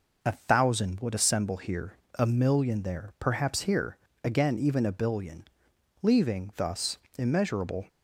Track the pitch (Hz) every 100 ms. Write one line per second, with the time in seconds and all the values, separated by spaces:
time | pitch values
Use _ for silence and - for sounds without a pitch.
0 | _ _ 120 - - 113 131 110 98 95
1 | 120 107 - 110 101 95 - 87 90 -
2 | _ - 117 120 127 143 131 110 95 87
3 | 101 _ 139 117 139 - - 196 58 -
4 | _ _ 123 113 147 117 143 135 110 95
5 | 113 107 90 82 - _ _ _ _ _
6 | 202 247 139 95 95 - 87 104 - -
7 | _ - 123 165 202 104 90 92 98 _